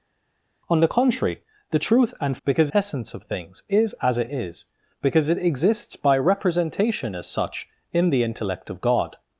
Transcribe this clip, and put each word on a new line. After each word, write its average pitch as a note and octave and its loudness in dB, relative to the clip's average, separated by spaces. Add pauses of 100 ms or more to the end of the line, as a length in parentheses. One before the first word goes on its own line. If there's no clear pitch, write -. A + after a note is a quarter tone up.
(680)
On E3 2
the D#3+ 4
contrary, A3+ 0 (300)
the D#3 0
truth A#3 2
and C3+ -2
because C#3+ 2
essence D3+ -2
of G2 -12
things F2+ -10
is G#3 2
as B2+ 2
it A#2+ -2
is, G#2 -6 (360)
because C#3+ 2
it E3+ 2
exists F3 0
by C#3 2
representation E3+ 0
as F2 -6
such - -4 (240)
in F3 2
the B2+ 2
intellect G#2+ -4
of F#2 -8
God. A#2 0 (220)